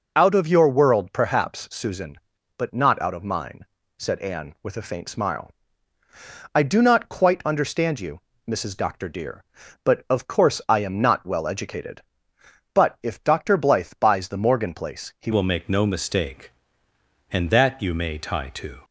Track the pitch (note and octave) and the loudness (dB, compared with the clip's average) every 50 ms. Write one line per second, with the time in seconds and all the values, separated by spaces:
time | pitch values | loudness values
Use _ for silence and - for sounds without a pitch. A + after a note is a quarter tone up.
0 | _ _ _ D3+ F3 G3 F#3+ G3 E3+ D#3 F3 E3+ D#3+ C#3+ B2+ C3+ D3 C3+ A#2+ G#2 | _ _ _ 4 4 4 4 2 2 4 6 6 6 6 6 6 6 6 6 4
1 | F#2 - - - A#2+ - C3+ A#2 F2 - - - - - - - - A2 F#2 F#2 | 2 -2 -2 -2 0 2 2 0 0 -2 -6 -16 -16 -14 -12 -8 -6 -6 -6 -6
2 | F2+ D2+ C#2+ - _ _ _ _ _ _ _ - B2+ - - A#2 C#3 C3+ A2+ - | -10 -12 -14 -20 _ _ _ _ _ _ _ -8 -8 -6 -2 0 2 2 2 2
3 | - F2+ F#2 E2+ F#2+ G2+ F#2+ E2+ C#2 - - - - _ _ _ _ _ _ _ | -2 -6 -6 -6 -6 -6 -6 -6 -6 -8 -16 -20 -20 _ _ _ _ _ _ _
4 | - - F#2 - - G2 F2+ D#2+ D2+ C#2+ - _ - - - A2+ G#2+ - G2 F2 | -4 -4 -4 -4 -4 -8 -8 -8 -10 -12 -16 _ -12 -10 -10 -10 -10 -10 -10 -10
5 | - - - - G#2 F#2+ D#2+ - - - _ _ _ _ _ _ _ _ _ _ | -10 -12 -8 -6 -4 -4 -4 -6 -10 -16 _ _ _ _ _ _ _ _ _ _
6 | _ _ _ - - - - - - - _ D3+ D3 C3 F3 A3 A#3+ B3 A#3+ - | _ _ _ -20 -20 -20 -20 -20 -20 -2 _ 0 2 2 2 4 4 4 4 4
7 | - _ - - F#3 F3+ F#3 F#3 - D3+ D3+ D3 D3 - - - E3 E3 D3+ A#2 | 0 _ -2 2 4 4 4 2 -2 -4 -2 -2 -4 -4 -2 -2 -2 -2 -2 -4
8 | F#2+ D#2 D2 F2+ _ _ _ _ _ - A2+ - - G#2 F#2+ - G#2 F2 - _ | -6 -10 -10 -12 _ _ _ _ _ -8 -6 -6 -6 -8 -6 -6 -6 -6 -6 _
9 | F#2+ F2 D2+ F2+ D#2 B1 - - _ _ _ - - - - _ _ C3 B2 - | -12 -10 -8 -10 -10 -10 -12 -14 _ _ _ -20 -20 -20 -20 _ _ 2 2 2
10 | - _ C3 B2 - - - - F#3 D3+ - - - - A2 G#2+ G#2 F#2+ F#2+ G2+ | 0 _ -4 -4 -4 -4 2 4 4 4 2 0 0 2 2 2 2 -2 -2 2
11 | A#2 B2 G#2 - _ F2+ F#2+ E2 D#2+ D#2 G2+ - G#2 - - E2+ - - - - | 2 2 2 2 _ -4 -4 -2 -2 -4 -6 -6 -10 -10 -10 -10 -10 -10 -16 -16
12 | _ _ _ _ _ _ _ _ _ - _ _ _ _ _ G3 E3 - - _ | _ _ _ _ _ _ _ _ _ -20 _ _ _ _ _ 2 2 2 0 _
13 | - A#2 G#2 - _ D3 D3+ E3+ _ - G3+ E3 C3+ C#3 B2+ F#2+ F2+ - - _ | -8 -8 -8 -4 _ 0 0 0 _ 0 0 2 4 2 2 2 2 -6 -6 _
14 | - A2 G2+ F#2+ F2+ - G2+ G2 G#2 A#2 C3 A#2 G#2+ F2+ E2 - F2 D2+ C2 - | 2 2 2 2 -2 -8 -6 -2 0 0 2 2 -2 -6 -6 -8 -10 -10 -10 -12
15 | - - _ _ - A2+ G#2+ G#2 F#2+ F#2 F2+ E2 - - F#2+ G2 G#2+ G#2 F#2 F2 | -16 -18 _ _ -6 0 0 2 2 2 -2 -2 -2 -2 0 0 2 0 0 -4
16 | - - - F#2+ D#2+ C2+ C2 - - - _ _ _ _ _ _ _ _ _ _ | -6 -2 -2 -2 -2 -4 -8 -16 -20 -20 _ _ _ _ _ _ _ _ _ _
17 | _ _ _ _ _ _ - F#2+ F2 D#2+ A2 A#2+ C3+ C3 - - G#2 F2+ E2 E2 | _ _ _ _ _ _ -4 -2 0 2 4 4 2 2 0 -4 -4 -4 -2 -2
18 | E2+ E2 D#2 D2+ - - F2+ D#2+ C2+ C#2 - - - D2+ C2 B1+ - _ | -4 -6 -6 -8 -8 -6 -6 -6 -6 -8 -12 -12 -14 -14 -14 -16 -20 _